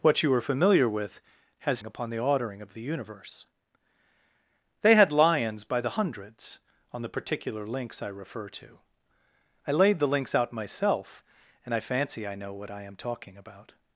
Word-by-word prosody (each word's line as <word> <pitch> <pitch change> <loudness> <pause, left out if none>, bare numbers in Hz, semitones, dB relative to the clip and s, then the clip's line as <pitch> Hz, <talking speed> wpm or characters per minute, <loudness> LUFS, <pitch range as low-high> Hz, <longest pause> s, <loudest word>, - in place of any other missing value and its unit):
What 155 -2 +6
you 145 -4 +4
are 125 - +3
familiar 140 - +4
with 105 -2 -5 0.4
has - - -1
upon 115 +2 -7
the 115 0 -4
ordering 120 -6 0
of 100 -2 -15
the 115 - -11
Universe. 115 -8 -8 1.4
They 220 +2 +9
had 205 -7 +8
lions 150 -9 +4
by 125 +3 -1
the 120 - -4
hundreds 115 - -5 0.3
on - - -8
the - - -5
particular 105 -1 -4
links 120 +1 -5
I - - -4
refer 100 +1 -10
to. - - -12 0.9
I - - -1
laid 190 +3 +5
the 145 - +3
links 135 -2 0
out 120 - +2
myself 110 -4 -2 0.4
and 120 - -5
I 115 - +1
fancy 125 -4 -2
I 100 - -7
know 100 0 -9
what 100 +1 -11
I 100 0 -10
am 100 -1 -14
talking 120 -5 -7
about. 100 0 -19
115 Hz, 175 wpm, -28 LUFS, 105-140 Hz, 1.4 s, They